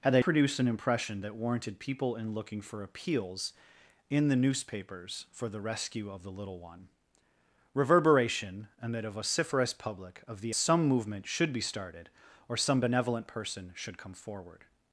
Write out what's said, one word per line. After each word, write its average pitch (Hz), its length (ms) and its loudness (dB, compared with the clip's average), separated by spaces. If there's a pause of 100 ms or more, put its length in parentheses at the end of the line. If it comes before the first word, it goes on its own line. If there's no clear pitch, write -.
Had 131 140 4
they 127 80 8
produced 151 380 4
an 127 80 4
impression 110 520 0
that 104 140 -8
warranted 113 460 -4
people 131 340 -4
in 110 200 -6
looking 107 280 -6
for 104 220 -10
appeals 95 680 -4 (560)
in 147 200 2
the 135 80 4
newspapers 104 960 -2
for 120 160 -6
the 104 120 -8
rescue 104 500 -6
of 95 120 -12
the 98 80 -10
little 95 300 -10
one 87 280 -18 (880)
reverberation, 127 960 4 (120)
amid 117 240 -4
a 107 60 -4
vociferous 127 640 0
public, 92 540 -8
of 104 140 -10
the 113 140 -4
some 165 320 4
movement 107 400 0
should 165 260 -2
be 117 80 -2
started 87 480 -8 (400)
or 120 80 -2
some 131 240 4
benevolent 120 460 2
person 95 480 -10
should - 240 -12
come 95 140 -14
forward? 90 520 -14 (280)